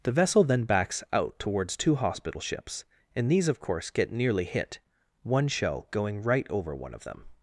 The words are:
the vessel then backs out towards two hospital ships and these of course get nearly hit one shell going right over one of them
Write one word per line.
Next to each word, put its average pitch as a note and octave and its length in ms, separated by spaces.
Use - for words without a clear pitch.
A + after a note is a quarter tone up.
the B2 80
vessel F3+ 320
then B2+ 200
backs G2 400
out - 240
towards G2 400
two D#3+ 160
hospital F2 480
ships - 440
and B2 140
these F3 180
of C#3+ 120
course - 320
get - 200
nearly A2+ 340
hit - 340
one C3+ 260
shell E2 440
going G#2 320
right B2 260
over E2+ 240
one C2 220
of - 100
them G1+ 220